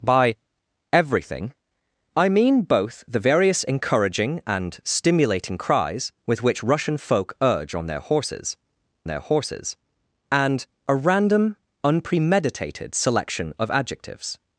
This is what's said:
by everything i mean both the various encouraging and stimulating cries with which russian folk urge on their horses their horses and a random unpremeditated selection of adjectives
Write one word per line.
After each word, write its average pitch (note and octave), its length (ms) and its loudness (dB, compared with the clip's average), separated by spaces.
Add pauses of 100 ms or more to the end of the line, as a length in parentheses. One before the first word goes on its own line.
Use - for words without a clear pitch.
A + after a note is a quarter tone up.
by B2+ 320 4 (560)
everything B2 600 0 (600)
i F3 120 4
mean A3+ 360 4
both A2+ 440 -2
the A2+ 140 -4
various E3+ 420 2
encouraging A#2+ 840 -2
and F#2 380 -4
stimulating A#2+ 760 0
cries A2 540 -2 (160)
with A#2+ 160 -2
which B2 180 0
russian D3 360 0
folk G#2 440 -2
urge F#2+ 320 0
on E2 140 -6
their D2+ 140 -6
horses - 560 -4 (500)
their D2+ 140 -4
horses - 560 -4 (560)
and C#3 340 0 (220)
a C#3 80 2
random G3+ 600 2 (280)
unpremeditated D#3 1120 0
selection F#2+ 640 -2
of A2 100 -2
adjectives - 720 -6 (180)